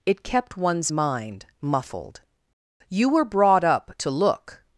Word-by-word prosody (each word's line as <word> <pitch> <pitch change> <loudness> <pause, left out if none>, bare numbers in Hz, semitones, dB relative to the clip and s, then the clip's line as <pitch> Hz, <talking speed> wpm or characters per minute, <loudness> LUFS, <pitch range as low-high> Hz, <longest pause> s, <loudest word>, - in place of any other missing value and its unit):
It 195 0 0
kept 250 -4 -2
one's 175 -3 0
mind 125 -10 -3
muffled. 140 -3 -5 0.7
You 220 +8 +1
were 310 +1 +3
brought 195 -5 +4
up 165 - +1
to 150 - -3
look. 160 +9 -2
175 Hz, 140 wpm, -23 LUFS, 145-200 Hz, 0.7 s, brought